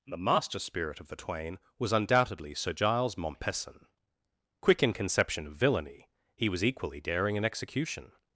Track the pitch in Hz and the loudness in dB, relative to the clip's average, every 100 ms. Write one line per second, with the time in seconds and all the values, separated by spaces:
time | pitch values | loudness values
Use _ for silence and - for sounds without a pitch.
0 | - 85 98 160 - 98 - 90 80 71 | -10 -2 2 2 0 -8 -6 -6 -6 -8
1 | - - - 82 80 92 _ _ 110 110 | -12 -10 -6 -6 -6 -10 _ _ 0 0
2 | 104 123 123 92 76 73 - 80 104 120 | 4 4 4 -4 -8 -6 -4 2 2 4
3 | 127 98 80 76 - - - - _ _ | 0 -2 -6 -4 -4 -4 -8 -14 _ _
4 | _ _ _ _ _ _ - 180 127 - | _ _ _ _ _ _ 4 6 4 2
5 | 98 - 98 - 76 76 135 101 71 - | 0 2 2 -2 -8 0 2 2 -2 -14
6 | - _ _ _ 110 90 110 131 80 71 | -20 _ _ _ 0 2 0 0 -6 -4
7 | 73 85 104 104 110 - - 131 160 - | -2 0 0 0 -2 -4 -6 -4 -4 -8
8 | 65 _ _ | -12 _ _